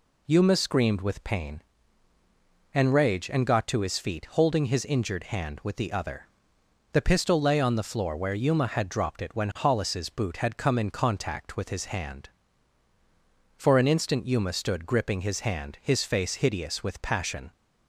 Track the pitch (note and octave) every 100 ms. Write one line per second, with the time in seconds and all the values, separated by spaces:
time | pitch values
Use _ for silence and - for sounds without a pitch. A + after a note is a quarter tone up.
0 | _ _ - D#3+ F#3 F#3 - C#3 A#2 G2+
1 | G2+ - - G2 D2 D2+ _ _ _ _
2 | _ _ _ _ _ _ _ C#3+ C3 C#3
3 | C#3+ F#2 - C3+ B2 A#2 - A#2+ F#2+ -
4 | - F2+ - - D#3+ D#3 C3+ B2+ - C#3
5 | G#2+ F#2 - G2+ D#2 D2+ G#2 - F#2+ G2
6 | E2 C2+ - _ _ _ _ _ _ D3+
7 | - F3 - E3 D3 D3 B2+ A2+ - A#2+
8 | F2+ D2+ F#2+ G2+ C3 D#3+ B2+ - G2 A2
9 | E2+ - E2+ A2 G#2 - D3 A#2+ F#2 F#2
10 | D#2+ - G2 - A#2+ - C#3+ B2 G#2 -
11 | B2+ G2+ - D2+ - - F#2+ F#2 - G2+
12 | D2 C2+ - _ _ _ _ _ _ _
13 | _ _ _ _ _ _ D3 C3 C3 D#3+
14 | - C3 G#2+ B2 F#2 - - F2 E2+ A#2+
15 | - F#2+ G2+ G2 A#2 E2+ C#2+ - - B2+
16 | - G#2 F#2 - C3+ G#2 D2+ - G2 -
17 | - G#2 - - C2 _ _ _